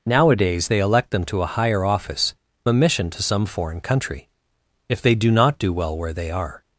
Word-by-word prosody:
Nowadays 115 - +3
they 110 +1 +1
elect 110 +5 +2
them 100 -4 -1
to 95 -2 -3
a - - 0
higher 110 -4 -1
office, 100 -2 0 0.3
a 120 - +4
mission 130 - +3
to 100 - -5
some 100 +2 0
foreign 85 -3 -7
country, 130 +4 -3 0.6
if - - -2
they 120 -2 +5
do 115 +1 +2
not 115 +6 +4
do 95 -4 -1
well 85 -3 -4
where 80 -1 -6
they 85 0 -7
are. 85 -4 -7
100 Hz, 205 wpm, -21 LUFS, 85-115 Hz, 0.6 s, they